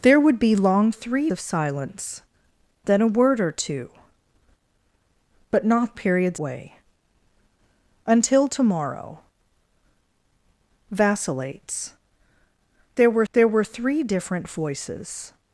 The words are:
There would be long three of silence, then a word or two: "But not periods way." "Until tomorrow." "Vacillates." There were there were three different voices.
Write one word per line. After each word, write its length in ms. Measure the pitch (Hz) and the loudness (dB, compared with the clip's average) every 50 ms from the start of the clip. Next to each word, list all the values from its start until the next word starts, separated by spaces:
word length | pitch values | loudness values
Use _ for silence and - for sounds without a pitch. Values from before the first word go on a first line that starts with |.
| - | 8
There 160 | 254 277 302 | 6 6 8
would 200 | 285 311 262 214 | 6 4 2 2
be 160 | 240 220 220 | 2 2 2
long 380 | 196 190 190 185 202 214 226 | 2 2 2 2 2 2 0
three 400 | 220 - - 233 247 269 294 320 | 0 -4 -8 -6 -4 -2 -2 -2
of 100 | 226 - | -4 -6
silence, 800 | - - - 165 151 147 139 143 135 - - - - - - - _ _ _ _ _ _ _ _ _ _ _ _ _ | -8 -6 -4 -4 -4 -4 -4 -6 -10 -10 -12 -14 -14 -14 -14 -16 _ _ _ _ _ _ _ _ _ _ _ _ _
then 140 | - 202 202 | 0 2 2
a 140 | 226 226 202 | 2 2 2
word 260 | 240 247 269 269 226 | 2 2 2 2 0
or 120 | 190 160 | -2 -4
two: 380 | 156 - - - 147 135 120 - _ - _ _ _ _ _ _ _ _ _ _ _ _ _ _ _ _ _ _ _ _ _ _ _ _ _ _ _ _ _ _ | -4 -6 -8 -8 -8 -10 -10 -14 _ -20 _ _ _ _ _ _ _ _ _ _ _ _ _ _ _ _ _ _ _ _ _ _ _ _ _ _ _ _ _ _
"But 140 | - 208 - | -2 0 2
not 280 | 220 233 233 240 226 _ | 2 2 2 0 -2 _
periods 440 | - - 196 180 180 185 180 175 - | -4 -2 0 0 2 0 -2 -2 -4
way." 380 | 151 135 127 - - 143 - _ _ _ _ _ _ _ _ _ _ _ _ _ _ _ _ _ _ _ _ _ _ _ _ _ _ | -8 -8 -8 -10 -14 -18 -20 _ _ _ _ _ _ _ _ _ _ _ _ _ _ _ _ _ _ _ _ _ _ _ _ _ _
"Until 440 | - 226 233 226 - 254 269 277 262 | 2 2 2 4 4 4 2 2 2
tomorrow." 720 | - - 262 220 185 160 143 - - - - - - - _ _ _ _ _ _ _ _ _ _ _ _ _ _ _ _ _ _ _ _ _ _ _ _ _ _ _ _ _ _ _ _ _ _ | 0 0 2 2 2 0 -2 -4 -6 -10 -14 -16 -18 -20 _ _ _ _ _ _ _ _ _ _ _ _ _ _ _ _ _ _ _ _ _ _ _ _ _ _ _ _ _ _ _ _ _ _
"Vacillates." 1040 | 208 196 214 202 208 - - - 143 131 131 135 - - _ - - - - - _ _ _ _ _ _ _ _ _ _ _ _ _ _ _ _ _ _ _ _ _ | 0 2 2 2 2 -2 -4 -6 -6 -6 -6 -8 -12 -14 _ -14 -12 -12 -12 -14 _ _ _ _ _ _ _ _ _ _ _ _ _ _ _ _ _ _ _ _ _
There 140 | - 240 233 | 4 4 4
were 140 | 220 226 220 - - | 4 2 -2 2 4
there 140 | 240 226 | 4 4
were 140 | 226 214 220 | 4 4 0
three 400 | 202 - - - 233 262 285 311 | 0 -2 -6 -6 -4 -2 -2 -2
different 480 | 294 208 196 180 - - 185 175 165 - | -2 -2 -2 -4 -2 -4 -6 -6 -6 -8
voices. 840 | - 175 156 151 139 - - - - - - - - - - - _ _ _ _ | -8 -6 -6 -6 -6 -8 -10 -10 -12 -12 -12 -14 -14 -16 -16 -18 _ _ _ _